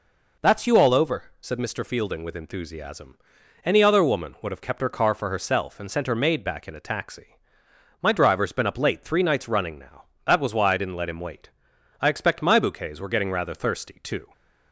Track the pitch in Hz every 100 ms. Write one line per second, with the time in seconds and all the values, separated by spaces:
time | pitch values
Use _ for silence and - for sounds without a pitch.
0 | _ _ _ _ 165 214 - 226 139 127
1 | 156 104 - _ - 120 117 - 113 123
2 | 104 82 82 82 - 98 80 80 71 73
3 | 69 - _ _ _ _ 170 208 208 208
4 | 156 98 76 71 104 92 - - 127 -
5 | 110 104 101 92 - 127 69 - 101 147
6 | 135 117 147 156 92 73 - 80 - 107
7 | - - - _ _ _ _ _ _ _
8 | 190 208 127 95 98 - 113 - 143 -
9 | - 165 180 143 - 107 87 76 65 -
10 | _ _ - 170 135 110 101 92 95 87
11 | 85 82 85 71 - _ _ _ _ _
12 | 143 147 175 - 156 220 113 - 85 78
13 | 95 113 98 92 87 80 120 - - -
14 | - 92 - _ _ _ _